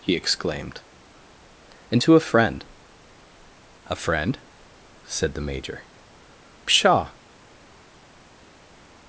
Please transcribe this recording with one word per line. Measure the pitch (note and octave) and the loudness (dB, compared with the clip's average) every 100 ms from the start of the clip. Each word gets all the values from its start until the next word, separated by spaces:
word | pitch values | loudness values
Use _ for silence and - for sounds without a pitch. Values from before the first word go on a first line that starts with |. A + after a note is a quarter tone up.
he | - | -2
exclaimed. | E2 - - F2 C#2+ - - - - - - - - - - - - - | -2 -2 -4 -4 -6 -10 -16 -20 -20 -20 -20 -20 -20 -20 -20 -20 -20 -4
"And | B2 | 0
to | - | 6
a | D#3+ | 4
friend." | - A#2 G#2+ C2+ - - - - - - - - - - - - - | 6 2 2 -2 -16 -20 -20 -20 -20 -20 -20 -20 -20 -20 -20 -20 -10
"A | - | -8
friend?" | - D#2+ D#2+ C#3 - - - - - - | -4 -2 -2 -6 -12 -20 -20 -20 -20 -20
said | - - D#2 | -12 -4 -4
the | D2 D2 | -4 -6
Major. | C2+ - - - - - - - - - - | -8 -10 -14 -18 -20 -20 -20 -20 -20 -20 -16
"Pshaw! | - - G3 C#3 D#2+ - - - - - - - - - - - - - - - - - - - | -2 2 4 4 0 -14 -20 -20 -20 -20 -20 -20 -20 -20 -20 -20 -20 -20 -20 -20 -20 -20 -20 -20